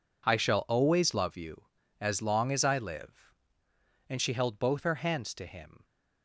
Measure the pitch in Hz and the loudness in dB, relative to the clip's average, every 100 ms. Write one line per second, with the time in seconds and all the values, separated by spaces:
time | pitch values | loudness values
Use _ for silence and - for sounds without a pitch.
0 | _ _ - 113 - 101 - 117 143 175 | _ _ 0 2 4 2 2 4 4 4
1 | 175 107 90 90 80 - _ _ _ _ | 2 0 -2 -4 -10 -12 _ _ _ _
2 | 104 104 107 107 123 139 139 139 101 76 | -4 -2 0 2 2 0 0 0 -4 -10
3 | - _ - _ _ _ _ _ _ _ | -12 _ -20 _ _ _ _ _ _ _
4 | _ 131 - 120 127 107 123 143 170 160 | _ -4 -4 0 -2 0 0 0 -2 -2
5 | 170 160 107 - 87 87 80 80 _ _ | -2 -4 -6 -10 -12 -14 -18 -20 _ _
6 | _ _ | _ _